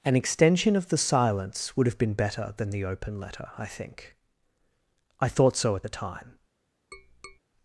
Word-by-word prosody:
An 135 Hz, -3 st, +2 dB
extension 175 Hz, -, +4 dB
of 190 Hz, -2 st, -1 dB
the 160 Hz, -, +1 dB
silence 115 Hz, -10 st, 0 dB
would 130 Hz, -, +4 dB
have 120 Hz, -, -1 dB
been 115 Hz, -4 st, 0 dB
better 105 Hz, 0 st, -4 dB
than 110 Hz, -3 st, -5 dB
the 100 Hz, -1 st, -5 dB
Open 95 Hz, +2 st, -8 dB
Letter, 100 Hz, -, -13 dB
I -, -, -8 dB
think. -, -, -14 dB, 1.0 s
I -, -, +2 dB
thought 130 Hz, -2 st, +4 dB
so 110 Hz, -5 st, +1 dB
at 95 Hz, -, -9 dB
the -, -, -9 dB
time. -, -, -11 dB
115 Hz, 165 wpm, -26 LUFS, 100-135 Hz, 1.0 s, extension